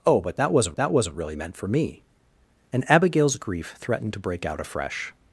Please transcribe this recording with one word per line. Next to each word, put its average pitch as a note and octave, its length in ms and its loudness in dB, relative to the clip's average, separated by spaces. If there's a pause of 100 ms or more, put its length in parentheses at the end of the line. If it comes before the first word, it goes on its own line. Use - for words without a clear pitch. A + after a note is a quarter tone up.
"Oh, C#3+ 140 6
but F2 180 -4
that D3 140 0
wasn't G#2+ 260 2
that D3 140 0
wasn't F#2 260 2
really D#2 180 -6
meant D#2+ 200 -8
for - 120 -8
me," B2 360 -2 (720)
and B2+ 180 -2
Abigail's D#3 460 4
grief F2 400 -8
threatened A2 360 -4
to G2+ 80 -10
break F2+ 260 -4
out D2+ 140 -4
afresh. - 520 -6 (200)